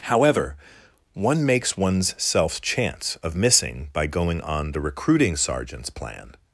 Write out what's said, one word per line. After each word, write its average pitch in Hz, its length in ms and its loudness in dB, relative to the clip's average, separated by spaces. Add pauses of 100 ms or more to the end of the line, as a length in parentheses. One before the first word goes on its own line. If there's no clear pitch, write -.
However, 90 520 4 (580)
one 139 320 0
makes 120 320 0
one's 95 440 2
self - 400 0
chance - 560 -4
of - 180 -6
missing 73 580 2
by 76 120 0
going 85 360 -2
on 76 300 -4
the 76 80 -2
recruiting 90 560 2
sergeant's 62 540 -6
plan." 50 460 -14 (180)